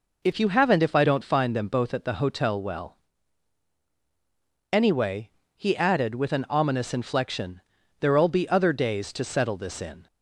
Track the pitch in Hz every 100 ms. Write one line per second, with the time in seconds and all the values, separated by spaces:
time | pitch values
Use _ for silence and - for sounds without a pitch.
0 | _ _ 185 - 214 208 269 180 160 147
1 | 147 139 - 139 127 113 104 131 120 131
2 | - 110 139 - 123 101 98 82 73 _
3 | _ _ _ _ _ _ _ _ _ _
4 | _ _ _ _ _ _ _ 202 233 139
5 | 104 98 110 _ _ _ 208 - 175 170
6 | 117 117 139 143 127 151 151 131 123 127
7 | - 135 131 - 92 90 _ _ _ _
8 | 147 143 170 185 175 185 180 135 123 104
9 | 101 - 131 143 113 98 92 - 85 71
10 | - _